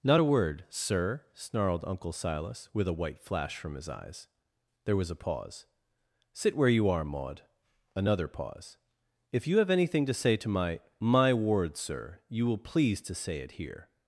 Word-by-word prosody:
'Not 145 +5 +8
a - - +7
word, 95 - +2
sir,' 100 +8 -1
snarled 95 -7 -1
Uncle 90 -3 -6
Silas, 80 -3 -5
with 105 -3 0
a 90 - +1
white 80 -2 -5
flash - - -4
from 75 - -9
his 65 - -10
eyes. - - -12 0.6
There 105 - +2
was 90 -2 -1
a 85 - -9
pause. - - -6 0.7
'Sit - - +1
where 140 -4 +5
you 110 -4 +5
are, 85 -3 +1
Maud.' 70 -2 -7 0.6
Another 95 -5 +2
pause. - - -11 0.6
'If 125 - 0
you 180 +7 +2
have 215 -3 +6
anything 175 -5 +4
to 130 - 0
say 115 -2 +3
to 110 - -9
my 90 -5 0 0.2
my 130 +3 +7
ward, 105 -8 +1
sir, 90 +4 -7
you 120 0 0
will 115 -2 +1
please 115 - +1
to - - -8
say - - -4
it - - -11
here.' - - -11
105 Hz, 185 wpm, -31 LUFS, 85-125 Hz, 0.7 s, Not